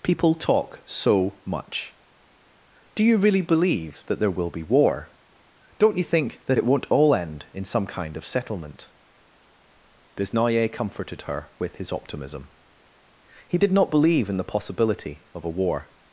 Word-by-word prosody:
People 170 -2 +3
talk 160 - -1
so 95 0 +2
much.... - - -6 1.0
Do 215 - +1
you 230 0 +6
really 200 -1 +4
believe 165 - 0
that - - -2
there 105 -2 +2
will 90 -1 -3
be 80 - -8
war? - - +2 0.6
Don't 215 -1 +4
you 180 - +2
think 160 -6 -1
that 130 - +2
it - - +2
won't 135 +3 +1
all 150 0 +6
end 80 - -3
in 95 0 -8
some 100 +1 +3
kind 80 -5 -7
of 80 - -10
settlement?" 100 - -5 1.3
Desnoyers 115 +2 +1
comforted 100 - -7
her - - -7
with - - -5
his - - -5
optimism. 70 -2 -9 1.0
He 175 - 0
did 200 +2 +3
not 195 0 +4
believe 155 - +4
in 100 - -2
the 95 - -2
possibility 105 -7 -2
of 85 -2 -12
a - - -3
war. 90 +2 -2
110 Hz, 155 wpm, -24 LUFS, -, 1.3 s, you